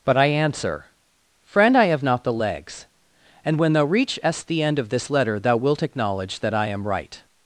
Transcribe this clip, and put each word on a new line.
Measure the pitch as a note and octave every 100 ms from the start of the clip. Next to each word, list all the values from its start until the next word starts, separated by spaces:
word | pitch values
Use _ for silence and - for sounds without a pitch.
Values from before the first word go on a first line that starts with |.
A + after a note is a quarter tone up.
But | - C3
I | C#3+
answer: | D3 D#3 - G2 D2+ - _ _ _ _ _
"Friend, | _ G3+ A3 C4
I |
have | G3+ D3+
not | C3+ B2
the | C3+
legs!'' | A2+ G#2+ D#2 D2+ - - _ _ _ _ _
And | - D#3
when | D#3+
thou | D#3
reach | D3 G#3 C4+ -
est | D#3+ D#3+ -
the | E3
end | D3+ D3
of | A2
this | B2 -
letter | C#3+ A2 G#2
thou | B2 A#2+
wilt | C3+ D3
acknowledge | D#3 C3 G#2+ F#2+ F#2+ -
that | A2
I | G#2+ G#2+
am | G2+ G#2
right. | F#2 D2 - _ _